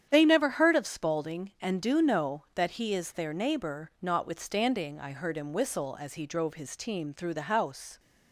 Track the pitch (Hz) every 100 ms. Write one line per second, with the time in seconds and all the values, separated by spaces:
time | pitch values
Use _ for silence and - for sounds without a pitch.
0 | _ 294 311 320 285 - 330 330 202 -
1 | 160 156 151 170 196 _ 185 190 214 302
2 | 311 196 143 147 _ - - - 226 190
3 | 165 - 156 160 247 311 165 143 156 _
4 | 180 170 - 170 - 208 240 233 147 151
5 | 143 135 175 156 147 165 269 180 139 -
6 | 147 - 151 175 160 151 135 - - 196
7 | 151 143 175 156 147 220 160 131 - -
8 | _ _ _